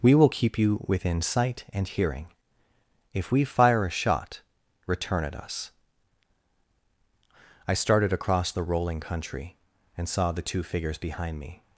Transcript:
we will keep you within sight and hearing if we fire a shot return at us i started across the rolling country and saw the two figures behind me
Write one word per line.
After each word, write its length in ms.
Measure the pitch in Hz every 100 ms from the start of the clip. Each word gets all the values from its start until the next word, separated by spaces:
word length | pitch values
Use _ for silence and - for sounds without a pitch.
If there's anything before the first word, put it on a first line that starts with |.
we 140 | 123
will 140 | 147 143
keep 300 | - 113 -
you 260 | 107 104 -
within 340 | 92 90 85
sight 440 | - 123 123 120 -
and 140 | 98 95
hearing 400 | - 87 69 82 _ _ _ _ _ _ _ _
if 180 | 98 -
we 120 | 135
fire 420 | 143 - 123 113
a 40 | 92
shot 520 | - - 76 - - _ _ _ _
return 380 | - 90 - 90
at 120 | 76
us 360 | - - - - _ _ _ _ _ _ _ _ _ _ _ _ _ _ _ _ _ - - -
i 60 |
started 400 | 95 - 107 101
across 380 | 90 - 92 90
the 120 | -
rolling 360 | 85 85 85 82
country 580 | - 85 - 69 78 _ _ _ _ -
and 100 | 85
saw 240 | - 87
the 100 | 85
two 220 | - 95
figures 340 | 85 90 80 78
behind 420 | 82 - 85 78
me 240 | 73 85 _